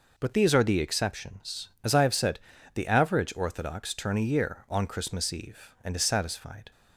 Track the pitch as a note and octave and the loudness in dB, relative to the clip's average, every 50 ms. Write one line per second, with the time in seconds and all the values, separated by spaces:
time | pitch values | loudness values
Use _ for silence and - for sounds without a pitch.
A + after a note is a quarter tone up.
0 | _ _ _ _ - B2+ - G#3+ G#3+ E3+ C#3+ C3 A2+ A2 G2+ F2 D#2 - - - | _ _ _ _ -6 0 2 4 4 6 6 6 6 6 4 2 2 0 -2 -2
1 | A#2 G2+ - - - F#2 F#2 G2 _ - - - - - _ _ - A2 C#3+ C#3+ | -2 -2 -4 -6 -14 -14 -16 -14 _ -12 -12 -12 -12 -16 _ _ -2 2 4 4
2 | C#3+ B2+ - - - G2 - - - - - - - - _ G#2 - - G#2+ B2+ | 4 4 2 2 0 0 0 -2 -10 -20 -20 -20 -20 -10 _ -6 -2 2 4 4
3 | D#3 D#3 F#3+ C#3+ F2 - - - F#2 E2+ - - D#2 D2+ D#2 F#2 - - - - | 4 4 2 0 0 -2 -4 -4 -4 -4 -4 -6 -8 -6 -8 -8 -8 -8 -8 -6
4 | - G2+ G2 G#2+ A2 A#2+ C#3+ D3+ A2 - - - - _ - G2 G2 F#2 - F#2+ | -4 -2 0 0 0 0 0 0 0 -2 -6 -12 -12 _ -2 -2 -2 -2 -4 -8
5 | - - - F2+ - - - E2 - - - - - - _ _ _ F2+ F2+ F2 | -6 -6 -4 -4 -4 -4 -6 -8 -10 -12 -18 -20 -20 -20 _ _ _ -6 -4 -2
6 | - - A#2+ G#2+ E2+ E2 - - - E2 - G2+ - - _ _ _ _ _ | 0 0 0 0 0 -2 -8 -10 -12 -16 -16 -16 -18 -20 _ _ _ _ _